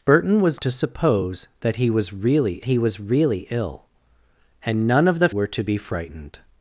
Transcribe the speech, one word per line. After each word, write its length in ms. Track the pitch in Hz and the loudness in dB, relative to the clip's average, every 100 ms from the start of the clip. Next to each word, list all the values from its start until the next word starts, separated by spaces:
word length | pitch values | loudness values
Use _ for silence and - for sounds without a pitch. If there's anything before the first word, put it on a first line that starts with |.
Burton 360 | - 156 185 214 | 4 4 4 2
was 200 | 185 147 | 2 0
to 80 | 131 | -4
suppose 760 | 127 139 - 165 104 92 92 - _ | -2 -4 0 0 2 -2 -8 -14 _
that 140 | 117 113 | -4 0
he 140 | 123 | 0
was 220 | 110 101 | 0 -2
really 500 | 101 110 151 113 85 | -2 0 2 0 -4
he 140 | 127 123 | -2 0
was 220 | 117 101 | 0 -2
really 480 | 101 131 156 95 - | -2 2 2 0 -4
ill, 360 | 120 95 - _ _ _ _ _ _ _ _ | -4 -4 -8 _ _ _ _ _ _ _ _
and 240 | - 110 113 | -4 0 2
none 200 | 127 175 | 4 4
of 120 | 170 | 4
the 100 | 175 | 0
were 180 | 101 101 | 2 -2
to 160 | - | -4
be 140 | 104 104 | -2 -4
frightened. 640 | - 87 82 78 71 - _ _ | -4 -8 -8 -12 -16 -18 _ _